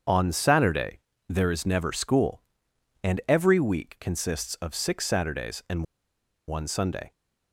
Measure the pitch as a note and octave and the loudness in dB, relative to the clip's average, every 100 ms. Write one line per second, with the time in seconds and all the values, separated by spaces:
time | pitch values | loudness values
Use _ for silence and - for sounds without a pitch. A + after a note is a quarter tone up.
0 | - F#2 F2+ E2+ - D3+ A2 D2+ G#1 - | 2 2 2 0 2 4 4 0 -4 -10
1 | _ _ - F2+ F2+ E2+ F#2+ F#2 E2 - | _ _ -4 0 0 0 0 0 -2 -6
2 | - C3+ F2 - _ _ _ _ _ _ | 0 2 2 -4 _ _ _ _ _ _
3 | F#2 F#2 - D#3+ F#3 F#3 B2 E2+ - - | -2 0 2 4 6 4 4 0 -4 -10
4 | - E2+ - D#2+ - - E2 - - F3 | -6 -4 -2 -4 -6 -8 -8 -4 -4 -4
5 | - G2+ D#2+ C2+ A#1 - - E2+ D#2+ _ | -2 0 0 -4 -8 -12 -6 -4 -4 _
6 | _ _ _ _ - D#2 D2+ - F#2+ - | _ _ _ _ -8 -6 -4 -2 -2 -4
7 | - _ _ _ _ | -10 _ _ _ _